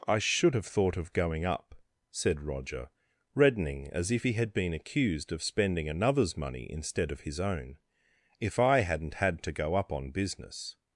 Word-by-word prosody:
"I 105 - +4
should 170 +10 +5
have 110 -7 -1
thought 95 -3 +1
of 90 -1 -6
going 85 -1 0
up," 90 - -3 0.3
said 75 - 0
Roger, 65 -4 -7 0.4
reddening 95 - +4
as 85 +5 -1
if 120 +1 +1
he 125 -2 +2
had 115 -1 -1
been 90 -5 0
accused 85 - -1
of 80 -1 -5
spending 90 -7 +1
another's 95 - +2
money 65 -5 -7
instead 75 +1 -3
of - - -8
his 75 0 -7
own, 80 -8 -3 0.6
"if - - -3
I 135 +3 +7
hadn't 80 -7 -1
had 95 -4 +1
to - - -4
go 75 +5 -2
up 100 -4 0
on 70 -2 -5
business. 95 +3 -5
90 Hz, 180 wpm, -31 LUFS, 75-105 Hz, 0.6 s, I